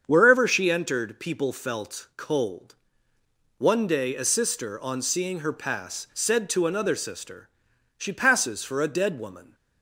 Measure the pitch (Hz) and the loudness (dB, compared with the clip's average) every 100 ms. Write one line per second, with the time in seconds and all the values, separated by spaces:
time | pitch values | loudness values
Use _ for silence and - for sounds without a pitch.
0 | - 156 233 254 226 - 185 170 165 131 | 6 8 8 8 6 2 2 0 0 -2
1 | 110 110 170 123 135 - 131 113 101 - | -4 -8 -10 -4 -4 -4 -6 -6 -6 -12
2 | - - - 151 107 87 - - _ _ | -16 -18 -2 0 0 -4 -18 -20 _ _
3 | _ _ _ _ _ _ 143 226 208 147 | _ _ _ _ _ _ 2 4 2 0
4 | 127 135 123 - 233 - 113 107 131 131 | 0 -2 0 0 0 -2 -6 -6 -6 -4
5 | 117 175 180 180 151 - 139 113 90 - | -2 -2 -2 -4 -6 -4 -4 -6 -6 -12
6 | - - - 233 202 185 165 196 190 131 | -10 -4 0 0 0 0 2 0 0 -2
7 | - 90 - 92 - _ _ _ _ _ | -4 -10 -14 -16 -20 _ _ _ _ _
8 | - - 254 247 131 101 - 135 156 139 | -10 2 4 4 0 -6 -6 -2 -2 0
9 | 202 143 104 90 87 _ _ _ | -2 -2 -10 -12 -20 _ _ _